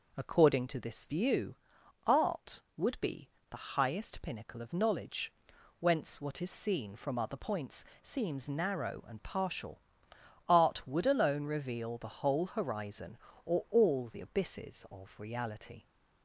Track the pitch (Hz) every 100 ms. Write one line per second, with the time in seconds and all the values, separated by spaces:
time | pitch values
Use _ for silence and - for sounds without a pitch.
0 | _ - - - 151 135 127 131 117 -
1 | - 151 247 190 98 - _ - - _
2 | - 285 294 - - - _ - 202 -
3 | - - - _ _ - - - 131 170
4 | - - - 110 - 117 117 170 220 160
5 | - - - _ - - - _ 170 160
6 | - - 143 - 180 - - 175 104 98
7 | - 120 113 131 - 196 131 - - -
8 | - 277 196 139 135 143 185 185 110 101
9 | - 110 - 190 190 - 87 - _ _
10 | _ - - - - 170 165 - - 151
11 | 247 277 160 143 147 151 135 117 117 120
12 | 110 - 143 143 185 - 147 107 104 -
13 | 85 113 - - - 170 - 233 202 135
14 | 120 104 92 196 185 - - - - 95
15 | 95 - 107 120 117 104 - 92 _ _
16 | _ _